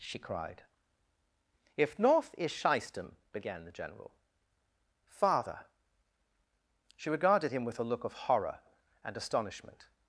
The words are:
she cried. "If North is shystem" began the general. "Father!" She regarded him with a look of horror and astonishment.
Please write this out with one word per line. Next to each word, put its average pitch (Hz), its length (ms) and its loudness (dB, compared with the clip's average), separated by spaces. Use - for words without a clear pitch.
she - 160 -10
cried. 87 480 -8
"If 147 220 0
North 285 360 6
is 160 160 -2
shystem" 113 680 0
began 98 340 -8
the 85 60 -14
general. 92 440 -12
"Father!" - 640 0
She - 140 -6
regarded 156 420 4
him 123 140 -2
with 117 140 -4
a 117 100 0
look 117 160 -2
of - 240 -6
horror 98 320 2
and 104 140 -8
astonishment. - 720 -6